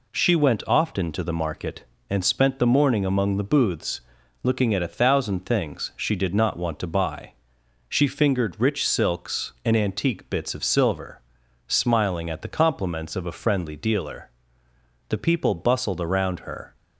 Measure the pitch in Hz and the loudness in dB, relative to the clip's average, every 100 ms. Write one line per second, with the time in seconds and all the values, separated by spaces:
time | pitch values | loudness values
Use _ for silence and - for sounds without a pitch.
0 | _ - - 170 143 110 - 123 160 - | _ -2 2 4 4 2 2 0 2 -2
1 | 85 80 82 82 78 - 82 - - _ | -2 -2 -2 0 -2 -2 -8 -8 -20 _
2 | _ 101 90 - 135 131 120 131 147 110 | _ -2 0 2 0 4 4 4 4 2
3 | 95 98 101 98 101 147 110 82 - - | 2 2 2 0 2 2 2 0 -8 -10
4 | - _ _ _ 127 127 120 98 87 - | -14 _ _ _ -4 0 2 2 0 2
5 | 127 139 107 95 - 113 78 76 - - | 2 4 0 -4 0 0 0 -8 -12 -8
6 | - 101 92 101 110 - 85 78 87 95 | -4 0 0 2 0 0 -4 -4 -2 0
7 | 87 73 - _ _ _ _ _ _ - | -2 -4 -14 _ _ _ _ _ _ 0
8 | 139 - 147 123 110 95 127 139 - - | 0 2 0 2 -2 2 0 0 -2 0
9 | 101 85 - - - _ 117 113 101 95 | 0 -2 -6 -8 -8 _ 0 2 0 0
10 | 139 101 - 90 - 78 - 139 127 80 | -2 -4 -4 -4 -4 -6 -2 2 2 0
11 | 71 - _ _ _ _ _ - 120 117 | -8 -16 _ _ _ _ _ -2 2 2
12 | 101 87 82 80 - - 160 147 92 82 | 2 0 -4 -6 -6 0 0 2 -4 -2
13 | 80 98 87 - 117 98 80 76 110 104 | -4 -4 -6 -2 0 0 -2 -4 -2 0
14 | 73 62 - _ _ _ _ _ _ _ | -2 -10 -16 _ _ _ _ _ _ _
15 | _ 107 - 170 123 85 120 127 - 87 | _ -2 0 2 0 0 0 0 -2 -2
16 | 85 95 95 90 - 69 - _ _ | 0 2 0 -2 -8 -10 -12 _ _